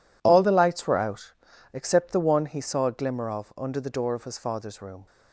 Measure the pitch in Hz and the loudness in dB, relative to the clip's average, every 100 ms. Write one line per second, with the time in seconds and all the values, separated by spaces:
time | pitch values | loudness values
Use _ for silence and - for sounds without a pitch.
0 | _ _ - 175 196 185 175 170 - 113 | _ _ 6 6 6 4 4 0 0 0
1 | 107 101 - _ _ - _ 131 - 175 | 0 -6 -16 _ _ -20 _ -12 2 0
2 | 175 190 160 151 151 147 - 143 131 117 | 2 0 2 2 0 -8 -6 -2 -2 -2
3 | 135 123 113 107 104 - 135 139 131 127 | -4 -4 -4 -6 -8 -8 -6 -4 -6 -4
4 | 120 120 127 - 123 110 107 - 98 95 | -2 -4 -8 -8 -6 -6 -8 -12 -14 -16
5 | 98 _ _ | -20 _ _